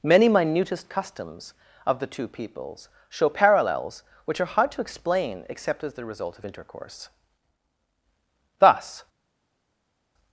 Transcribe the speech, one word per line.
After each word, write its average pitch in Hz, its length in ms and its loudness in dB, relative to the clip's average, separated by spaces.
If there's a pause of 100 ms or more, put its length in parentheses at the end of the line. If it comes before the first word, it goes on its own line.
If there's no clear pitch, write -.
Many 185 260 8
minutest 175 600 2
customs 90 640 -10 (320)
of 131 140 0
the 131 80 -6
two 127 200 -8
peoples - 640 -12 (180)
show - 220 0
parallels 110 720 2 (240)
which 156 160 -4
are 175 80 -2
hard 233 220 0
to - 100 -8
explain 170 680 -4
except - 360 -6
as 143 100 -8
the 120 120 -12
result 98 340 -10
of - 80 -12
intercourse. - 640 -16 (1500)
Thus - 440 4 (1300)